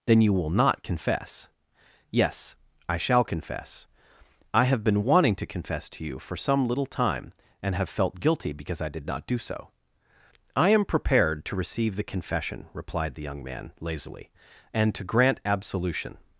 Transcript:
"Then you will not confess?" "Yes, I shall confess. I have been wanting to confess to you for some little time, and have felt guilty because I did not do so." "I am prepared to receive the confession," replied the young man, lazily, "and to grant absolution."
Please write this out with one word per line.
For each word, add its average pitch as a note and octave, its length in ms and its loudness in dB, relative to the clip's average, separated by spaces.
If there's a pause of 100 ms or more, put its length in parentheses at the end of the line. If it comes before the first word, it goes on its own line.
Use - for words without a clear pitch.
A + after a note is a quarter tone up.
"Then A2+ 140 8
you G#2 120 6
will E2+ 160 2
not A#2 320 2
confess?" - 680 -4 (600)
"Yes, - 460 -2 (320)
I E2+ 100 -2
shall B2 280 4
confess. - 640 -6 (640)
I A2+ 100 4
have B2 180 2
been G#2 220 2
wanting C3+ 320 4
to - 180 -8
confess D#2 360 -4
to - 160 -10
you C2+ 140 -6
for - 180 -8
some C#3 320 2
little C3 160 0
time, G2 480 -2 (300)
and F#2+ 100 0
have F2+ 160 0
felt F2+ 300 0
guilty D3+ 320 0
because D#2+ 280 -6
I D#2 100 -4
did D2+ 180 -6
not D2 180 -6
do B2 140 0
so." - 320 -10 (840)
"I E3 140 4
am G#3+ 160 4
prepared F2 600 2
to - 100 -6
receive G2 400 -2
the G2+ 80 -2
confession," - 680 -4
replied D#2 420 -4
the D2+ 80 -8
young C#2+ 200 -6
man, B1+ 360 -10
lazily, D#2 500 -6 (440)
"and A2 220 2
to G2+ 80 -6
grant A#2+ 420 2
absolution." F#2+ 720 -2 (220)